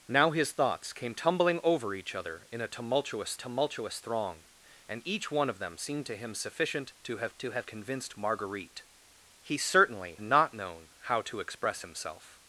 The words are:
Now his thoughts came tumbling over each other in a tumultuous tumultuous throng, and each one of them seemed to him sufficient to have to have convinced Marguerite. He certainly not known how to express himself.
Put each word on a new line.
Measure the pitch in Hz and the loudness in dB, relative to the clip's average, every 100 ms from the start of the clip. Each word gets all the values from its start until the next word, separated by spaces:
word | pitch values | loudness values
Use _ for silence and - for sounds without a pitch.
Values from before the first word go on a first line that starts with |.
| - | 4
Now | 135 160 | 6 6
his | 156 143 | 6 0
thoughts | - 131 85 - | 4 2 2 -4
came | - 120 | -8 -6
tumbling | 113 165 180 175 170 | 2 2 6 4 6
over | 165 165 110 | 4 4 2
each | 98 92 | -4 -6
other | 98 87 82 - | -6 -6 -10 -10
in | 117 | -6
a | 110 | -6
tumultuous | - 117 135 135 107 98 | -6 0 2 2 -6 -6
tumultuous | - 127 123 147 - 107 - | -6 -4 0 0 0 -6 -8
throng, | 107 117 101 82 - - - - - | -2 -2 -2 -6 -18 -20 -20 -20 -10
and | 113 160 | -8 -4
each | 208 - | -4 -2
one | 147 139 | 2 2
of | 95 | 0
them | 92 85 | -6 -6
seemed | - 147 127 | -6 -6 -6
to | 104 | -8
him | 113 | -8
sufficient | 101 110 - 160 147 135 - | -6 -8 -2 -2 -2 -8 -14
to | - 110 | -8 -4
have | 113 - | -6 -6
to | 131 | -4
have | 120 - | -4 -6
convinced | 110 107 131 - - | -12 -6 -6 -6 -4
Marguerite. | 104 104 101 101 80 - - - - - - - | 0 0 -2 -6 -8 -16 -18 -20 -20 -20 -20 -20
He | - 147 | -4 -2
certainly | - 185 196 107 90 82 | 4 6 6 2 -8 -8
not | 107 143 156 | 4 6 6
known | 113 95 82 80 - | 0 -8 -8 -16 -14
how | - 120 | -2 0
to | - 107 | 0 -6
express | 90 - 113 - | -6 -2 -2 -2
himself. | 90 80 - 78 - - | -10 -8 -10 -10 -16 -20